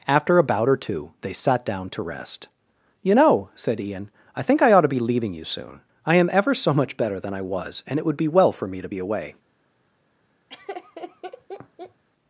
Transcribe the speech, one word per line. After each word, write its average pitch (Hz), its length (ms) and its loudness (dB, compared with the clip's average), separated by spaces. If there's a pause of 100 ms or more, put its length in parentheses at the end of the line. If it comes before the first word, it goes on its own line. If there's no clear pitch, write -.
After 151 320 4
a 170 40 4
bout 120 240 0
or 135 100 4
two, 80 340 -8 (100)
they 95 120 -8
sat 127 300 0
down 95 280 -6
to - 100 -8
rest. 76 460 -8 (560)
"You 190 100 2
know," 226 400 4
said 117 260 -4
Ian, 101 300 -8 (260)
"I 135 60 -6
think 277 220 2
I 247 80 6
ought 190 100 10
to 139 140 0
be 127 40 0
leaving 117 360 0
you 78 80 -14
soon. 67 380 -10 (260)
I 160 80 4
am 175 180 6
ever 202 220 2
so - 180 0
much 135 240 0
better 104 220 -2
than 98 160 -8
I 98 60 -6
was 92 440 -6
and 135 140 -4
it 165 60 -6
would 151 120 -2
be 160 100 -2
well 156 240 4
for 104 160 -8
me 92 140 -8
to 92 80 -12
be 95 140 -6
away." 92 340 -4 (3000)